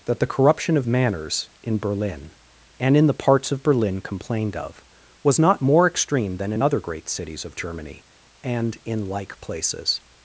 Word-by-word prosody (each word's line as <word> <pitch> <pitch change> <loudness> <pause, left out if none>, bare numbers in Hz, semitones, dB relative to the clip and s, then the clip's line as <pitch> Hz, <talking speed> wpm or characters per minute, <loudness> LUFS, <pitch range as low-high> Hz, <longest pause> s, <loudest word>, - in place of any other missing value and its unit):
That 120 -1 -2
the - - +1
corruption 155 +4 +3
of 130 -4 -1
manners 115 - 0
in 110 -2 -2
Berlin, 100 -2 -5 0.5
and 130 +2 +4
in 150 +1 +7
the 140 - +3
parts 135 0 +3
of 135 -1 -3
Berlin 110 -10 +2
complained 105 +1 -5
of, - - -10 0.4
was 145 -1 +4
not 185 +3 +5
more 155 +7 +6
extreme 125 - 0
than 100 +3 -4
in 110 - -2
other 145 +1 +2
great 80 0 -10
cities 80 -4 -6
of - - -14
Germany, 80 -4 -9 0.4
and 115 -3 -3
in 110 -3 -4
like 100 0 -8
places. - - -2
115 Hz, 175 wpm, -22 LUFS, 100-135 Hz, 0.5 s, in